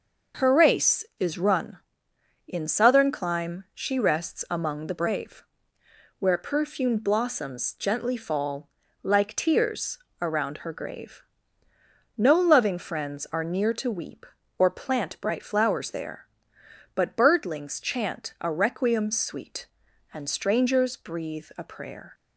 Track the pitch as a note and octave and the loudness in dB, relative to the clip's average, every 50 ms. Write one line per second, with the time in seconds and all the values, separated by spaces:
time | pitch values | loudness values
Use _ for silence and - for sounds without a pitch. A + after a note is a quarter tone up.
0 | _ _ _ _ _ _ - - C4 C4 C4 D4+ E4+ B3+ D#3+ - - - - - | _ _ _ _ _ _ -4 0 2 4 6 8 6 6 6 4 0 0 -2 -2
1 | - _ _ _ F#3+ F3 D#3 F#3+ F3 G#3 G3 E3 C#3+ - - - _ _ _ _ | -6 _ _ _ -4 -4 -2 0 2 2 2 2 0 -6 -14 -20 _ _ _ _
2 | _ _ _ _ _ _ _ _ _ - - E3+ D#3 D#3+ - - G#3+ A#3+ B3+ C#4 | _ _ _ _ _ _ _ _ _ -8 -6 -6 -4 -4 2 6 6 6 8 6
3 | C#4 C#4 C#4 - F#3 F3 E3+ E3+ E3+ E3+ E3+ F#3 G3 _ _ - - - C4 C4 | 4 2 0 -2 -4 -2 -2 -2 -4 -6 -8 -10 -12 _ _ -10 -6 -4 -2 0
4 | A3 F3 D3+ E3 E3+ - - - - - F3 E3+ E3 D3+ D3 D3 D#3 D#3+ F3+ - | 2 2 2 0 -4 -8 -12 -14 -8 -6 -4 -2 -2 -4 -4 -4 -6 -8 -4 -2
5 | E3 A3 G#3+ - - - - - _ _ _ _ _ _ _ _ _ _ _ - | -2 -2 -2 -4 -6 -10 -16 -20 _ _ _ _ _ _ _ _ _ _ _ -20
6 | _ _ _ _ - F#3 F3+ F3 - - C#4+ D4 D4+ C#4+ - - B3+ B3 A#3 G#3+ | _ _ _ _ 2 2 2 2 -2 -2 0 0 -2 -2 -2 -2 0 0 0 0
7 | A3 G3+ G#3 A3 A#3+ B3 - - D3 C3+ C3 B2 - - - _ - F#3+ G#3+ A#3+ | 2 2 2 2 0 -2 -6 -8 -8 -8 -8 -8 -8 -10 -8 _ -2 -2 -2 0
8 | - A#3+ B3+ A3+ - - D#3 C#3+ C#3+ C#3+ C#3+ C#3+ D#3+ _ _ _ _ _ _ _ | -2 -4 -4 -4 -4 -4 -2 -2 -2 -2 -4 -8 -10 _ _ _ _ _ _ _
9 | - F#3+ G3+ G#3 G3+ G#3 - - - D#4+ D#4+ A3+ D#3 - - - - - - _ | -2 2 2 2 2 0 -4 -4 0 2 2 2 2 0 -2 -6 -8 -10 -10 _
10 | _ _ _ _ F3 E3 D#3 D3+ C#3+ C#3 D3 - - E3 D#3+ - - - - - | _ _ _ _ -4 -2 -2 -2 -4 -4 -8 -8 -10 -10 -8 -8 -8 -8 -8 -10
11 | - - - - _ _ _ _ _ _ _ _ _ _ _ _ _ _ _ _ | -12 -14 -16 -20 _ _ _ _ _ _ _ _ _ _ _ _ _ _ _ _
12 | _ _ _ - G#3 C4 D#4 F4+ F4+ F4 D#4+ C4 G#3+ G#3 F3+ F3 - - F3 D#3 | _ _ _ 2 4 6 6 6 6 6 6 6 6 2 -2 -4 -6 -6 -4 -4
13 | D3 C#3+ C#3+ - - - - E3 D#3+ E3 F3 F#3+ G3+ A3 A3+ - - B3+ G#3 F3 | -4 -4 -6 -8 -8 -6 -4 -4 -2 -2 -2 0 0 0 -2 -2 -4 -4 -4 -4
14 | D#3 - - _ - - _ _ _ _ _ _ F#3 F3+ F3+ - - - C4 B3+ | -8 -10 -12 _ -20 -20 _ _ _ _ _ _ 4 4 4 -2 -4 -2 -2 -2
15 | F3+ - - _ - G#3+ F3 - - - - G#3 A3 A3+ F3+ C#3+ E3+ - - F2 | -2 -4 -6 _ -4 -4 -4 -4 -8 -2 2 2 2 4 2 0 -4 -6 -8 -8
16 | E2+ E2+ - - - _ _ _ _ _ _ _ - - - - - _ _ - | -8 -8 -10 -14 -18 _ _ _ _ _ _ _ -20 -20 -20 -20 -20 _ _ -2
17 | F3+ F3+ _ - A#3 C#4+ E4+ E4 - F#3 D#3 D3 D3 D3 - - - - - B3+ | -2 0 _ 6 6 6 6 4 0 -4 -6 -6 -6 -10 -10 -8 -6 -4 -2 -2
18 | A3 E3+ - - - - - _ - E3+ D#3 D#3+ G3 A#3+ B3+ - C4 A#3+ A#3 A3 | -2 -2 -4 -6 -12 -16 -10 _ -4 -4 0 2 0 0 0 0 0 2 2 2
19 | G#3+ G#3+ G#3+ - - - - C#3 - - _ - - _ _ _ _ _ _ _ | 0 -2 -4 -4 -6 -6 -8 -10 -12 -10 _ -14 -14 _ _ _ _ _ _ _
20 | _ _ - D#3 C#3+ C#3+ - - - G3 G#3+ B3 B3+ A#3+ C4+ C4 B3+ B3 - _ | _ _ -12 -10 -8 -6 -8 -2 0 2 2 4 2 4 4 2 2 0 -2 _
21 | _ - E3 E3+ E3 D#3 D#3 D#3 D3+ - - - E3 - - - C#3+ - - - | _ -8 -6 -6 -6 -6 -6 -8 -10 -10 -12 -12 -12 -12 -12 -12 -12 -12 -12 -14
22 | - F3+ - _ _ _ _ | -16 -18 -20 _ _ _ _